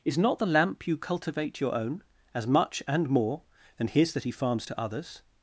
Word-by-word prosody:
Is 155 - -1
not 230 +9 +4
the 225 - +2
lamp 160 +1 +3
you 165 -2 +1
cultivate 160 -3 -4
your 135 -3 0
own, 120 - -3 0.3
as 120 -2 -4
much 135 +4 +3
and 155 +2 +1
more 130 +2 +1 0.3
than 115 - -1
his 160 +6 +4
that - - -3
he 125 - -2
farms 120 -4 -1
to - - -7
others? - - -7
150 Hz, 210 wpm, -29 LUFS, 125-165 Hz, 0.3 s, not